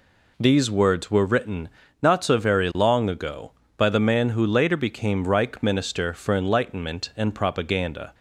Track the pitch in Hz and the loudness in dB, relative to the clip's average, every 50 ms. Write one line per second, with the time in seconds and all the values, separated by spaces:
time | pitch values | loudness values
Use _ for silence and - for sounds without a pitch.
0 | _ _ _ _ _ _ _ _ 113 127 139 147 131 113 104 98 101 98 92 87 | _ _ _ _ _ _ _ _ 2 4 4 4 2 2 2 4 4 4 2 0
1 | - - 104 101 98 92 117 123 - 110 98 87 80 82 _ - _ _ _ _ | -2 0 2 2 2 2 0 -2 -2 -4 -8 -8 -8 -12 _ -20 _ _ _ _
2 | - 156 180 180 - - 135 113 101 107 101 95 92 90 85 90 101 113 123 123 | 2 2 2 2 2 0 0 2 2 2 2 2 0 0 0 2 2 4 4 2
3 | 117 98 87 76 80 76 71 67 55 - _ _ _ _ _ - 107 104 101 107 | 0 -2 -4 -4 -8 -8 -8 -10 -16 -18 _ _ _ _ _ 0 0 2 2 2
4 | 107 110 113 117 120 120 110 113 113 107 104 120 147 170 175 156 135 107 - - | 2 2 2 2 0 0 0 0 0 2 2 2 2 0 0 -2 -4 -6 -6 -4
5 | - 107 101 95 90 90 98 101 117 127 - - - 104 98 95 92 - - - | -2 -2 0 0 0 2 2 2 0 -2 -4 -2 0 0 0 0 -4 -4 -4 -4
6 | 87 85 85 - - - 101 95 92 95 107 120 127 - - 92 85 80 82 87 | -4 -4 -6 -6 -2 -2 0 0 0 0 0 0 -2 -4 -8 -8 -8 -8 -8 -8
7 | - - - - 110 107 104 - 104 92 85 - 87 78 98 92 90 85 76 - | -10 -12 -8 -4 -4 -4 -2 -2 -4 -2 -2 -4 -4 -2 -2 -2 -2 -4 -6 -10
8 | - - _ _ | -14 -16 _ _